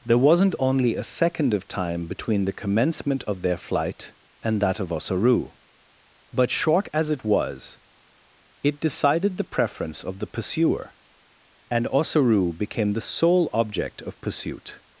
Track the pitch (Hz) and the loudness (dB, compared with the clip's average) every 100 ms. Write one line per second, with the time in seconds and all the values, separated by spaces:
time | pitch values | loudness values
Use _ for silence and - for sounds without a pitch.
0 | 117 123 135 175 196 - 131 131 123 104 | 4 6 6 6 4 2 2 4 2 0
1 | 117 - 170 - 139 104 - - 90 85 | -2 0 0 2 0 0 -2 -4 -2 -4
2 | 82 98 - 104 95 - 98 104 143 - | -4 -6 -2 0 0 -2 -2 2 0 -2
3 | 143 135 - 95 90 87 - 87 82 - | -2 -2 -4 -2 -2 -2 -2 -2 -2 -6
4 | - _ _ _ 113 110 98 95 90 80 | -14 _ _ _ -2 0 0 0 -4 -4
5 | - 92 117 110 65 - _ _ _ _ | -2 2 4 2 0 -14 _ _ _ _
6 | _ _ _ 123 123 - - 170 - 156 | _ _ _ -2 0 0 2 2 0 -4
7 | 151 147 107 98 69 67 - - _ _ | -2 -2 2 2 0 -6 -12 -14 _ _
8 | _ _ _ _ _ _ 143 143 160 - | _ _ _ _ _ _ -2 0 -2 2
9 | 143 160 196 185 180 - 117 - 80 76 | 2 2 0 -2 -4 -2 -2 -2 -6 -6
10 | - 95 101 - - - 160 80 - _ | -8 -6 -6 -4 -4 0 0 0 -6 _
11 | _ _ _ _ _ _ _ 120 117 135 | _ _ _ _ _ _ _ -2 0 0
12 | 160 160 127 107 90 82 104 - 104 107 | 2 2 4 4 2 -2 -4 -2 0 0
13 | - - 165 180 170 113 113 90 69 - | -2 2 4 4 2 0 -2 -2 -6 -8
14 | - - 107 - 87 65 - - _ _ | -12 -8 -6 -4 -6 -8 -14 -18 _ _